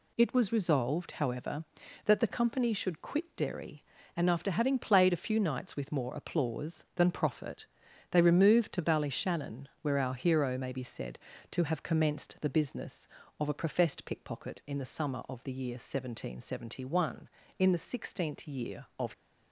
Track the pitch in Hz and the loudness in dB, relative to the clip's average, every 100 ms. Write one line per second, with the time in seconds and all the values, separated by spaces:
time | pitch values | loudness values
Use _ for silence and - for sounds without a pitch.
0 | _ - 233 254 214 226 180 143 120 160 | _ 2 4 4 2 0 4 2 2 -2
1 | 175 - 135 123 - 139 - - - - | -4 -2 -2 0 -4 -6 -8 -18 -20 -6
2 | - 208 - - 240 - 240 214 - 160 | 2 2 2 2 0 2 0 0 -4 -6
3 | - - - - 147 - - 143 _ - | -4 -4 -4 -4 -4 -2 -10 -14 _ -20
4 | - - 175 170 - 165 240 269 - 196 | -10 0 2 2 0 0 0 0 4 6
5 | 185 175 - 220 180 131 - - 135 147 | 6 2 0 0 2 -2 -4 -6 -4 -4
6 | 123 139 - 165 120 117 151 - - - | -4 -6 -2 0 0 -2 -6 -8 -10 2
7 | 180 - 147 - - - - _ _ - | 2 4 -2 -2 -10 -10 -16 _ _ -20
8 | _ 175 170 175 196 233 220 - 160 156 | _ 6 6 8 8 6 4 -2 2 2
9 | 147 - 190 170 139 127 139 _ 147 143 | 0 -2 -2 -2 -4 -10 -14 _ -2 0
10 | 131 127 175 160 139 127 131 127 123 - | 0 0 2 4 2 0 -4 -4 -6 -6
11 | 123 123 - - - - 165 160 - 160 | -8 -8 -18 -20 -4 0 0 0 2 2
12 | 156 147 - - 147 156 147 127 123 - | 2 0 -8 -4 0 2 0 -4 -8 -10
13 | - - - _ 147 143 160 - 170 - | -16 -20 -20 _ -2 -2 -2 2 2 2
14 | - - - 120 123 - - 143 127 - | -6 -8 -6 -8 -8 -10 -6 -6 -4 -2
15 | 147 123 - 123 - 131 127 120 - 135 | -4 -4 -8 -10 -8 -6 -6 -6 -4 -4
16 | 123 117 123 123 - 123 120 - 131 170 | -4 -6 -8 -6 -6 -6 -6 -8 -2 -2
17 | 156 - - _ - _ 190 170 - 240 | -2 -6 -18 _ -20 _ 2 2 -2 -4
18 | - - 160 143 - 135 110 98 135 - | -6 -4 -4 -4 -8 -6 -6 -8 -14 -6
19 | 120 - _ _ _ | -6 -6 _ _ _